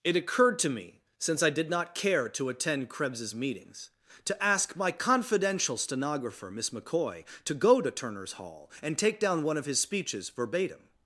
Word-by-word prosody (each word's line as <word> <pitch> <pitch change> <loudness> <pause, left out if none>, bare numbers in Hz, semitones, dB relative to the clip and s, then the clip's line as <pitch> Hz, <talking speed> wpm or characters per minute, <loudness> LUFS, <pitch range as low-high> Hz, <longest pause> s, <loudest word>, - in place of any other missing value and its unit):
It 175 +1 +2
occurred 245 +8 +4
to 160 - +4
me, 110 -10 -8 0.2
since 165 0 +1
I 160 - +6
did 160 +2 -2
not 175 0 -1
care 200 0 +2
to 135 -2 -3
attend 130 0 -2
Krebs's 115 -5 -4
meetings, 130 +2 -7 0.3
to 200 0 -2
ask 200 -2 +4
my 185 0 +1
confidential 205 -5 +2
stenographer, 135 -7 -3
Miss 110 +3 -3
McCoy, 160 +9 -4 0.2
to 155 - -1
go 245 - +6
to - - -1
Turner's 105 -7 -7
Hall - - -16
and 155 +1 -4
take 215 0 +3
down 180 -7 +2
one 155 0 0
of 145 - -4
his 140 -3 +2
speeches 180 - -1
verbatim. 175 +10 -4
155 Hz, 180 wpm, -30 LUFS, 125-195 Hz, 0.3 s, I